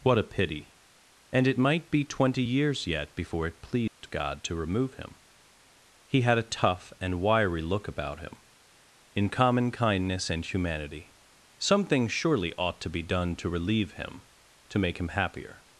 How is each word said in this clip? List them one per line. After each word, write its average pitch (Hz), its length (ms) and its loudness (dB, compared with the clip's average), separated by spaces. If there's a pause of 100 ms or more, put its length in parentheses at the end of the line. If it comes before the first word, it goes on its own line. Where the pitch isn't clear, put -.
What 127 140 6
a 101 60 4
pity! 80 500 -2 (580)
And 127 160 4
it 131 120 2
might 147 340 2
be 147 140 2
twenty 131 380 2
years 131 440 0
yet 76 300 -4
before 82 320 -2
it - 160 -8
pleased - 480 -4
God 73 320 -6
to - 120 -6
remove 92 380 -2
him. - 220 -14 (880)
He 135 160 2
had 120 160 4
a 113 160 -2
tough - 480 0
and 92 180 -2
wiry 95 440 2
look 92 240 -2
about 73 320 -8
him. - 180 -14 (800)
In 101 140 0
common 123 420 2
kindness 95 580 0
and 82 160 -2
humanity, 78 720 -4 (420)
something 160 500 2
surely 104 500 0
ought 87 240 -2
to 85 100 -6
be 82 100 -2
done 87 360 0
to - 120 -4
relieve 87 440 0
him, - 300 -12 (460)
to - 100 -2
make 87 220 0
him 87 80 -2
happier. - 540 -4 (180)